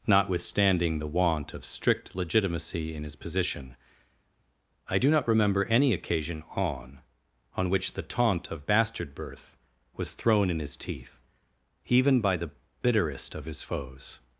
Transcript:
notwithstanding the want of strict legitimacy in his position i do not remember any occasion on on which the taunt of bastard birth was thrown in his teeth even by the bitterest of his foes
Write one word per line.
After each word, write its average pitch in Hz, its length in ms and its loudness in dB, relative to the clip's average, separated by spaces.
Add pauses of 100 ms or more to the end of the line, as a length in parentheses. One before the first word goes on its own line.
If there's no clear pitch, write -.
notwithstanding 95 880 2
the 76 100 -4
want 80 460 0
of 71 100 -10
strict - 520 -2
legitimacy 85 800 -2
in 76 80 -6
his 76 120 -8
position 76 600 -4 (1120)
i 95 100 0
do 131 140 4
not 156 160 2
remember 104 380 4
any 120 280 2
occasion 80 500 -2 (120)
on 69 460 -4 (540)
on 92 140 0
which 92 240 0
the - 80 -6
taunt 98 480 0
of 76 200 -8
bastard 107 460 0
birth - 440 -12 (380)
was 87 200 -6
thrown 104 360 4
in 80 100 0
his 73 160 -6
teeth - 420 -10 (680)
even 127 360 4
by 95 160 2
the 80 140 -4 (300)
bitterest 92 540 0
of 73 100 -6
his 78 180 -6
foes 67 600 -8 (200)